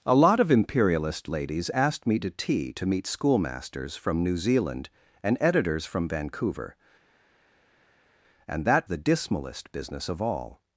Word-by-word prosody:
A 125 - +4
lot 170 - +8
of 245 - +5
Imperialist 95 - +2
ladies 75 +2 -4
asked 140 +2 0
me 110 0 +3
to 100 - -4
tea 70 -6 -2
to 90 - -7
meet 95 0 0
schoolmasters 90 - -1
from 80 +1 -1
New 90 0 0
Zealand 90 - 0 0.3
and 120 - +1
editors 150 - +2
from 85 - -3
Vancouver, 75 -2 -5 1.7
and - - -5
that - - +4
the - - -5
dismalest 75 - -2
business 70 0 -7
of - - -6
all. - - -4
90 Hz, 145 wpm, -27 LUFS, 80-130 Hz, 1.7 s, lot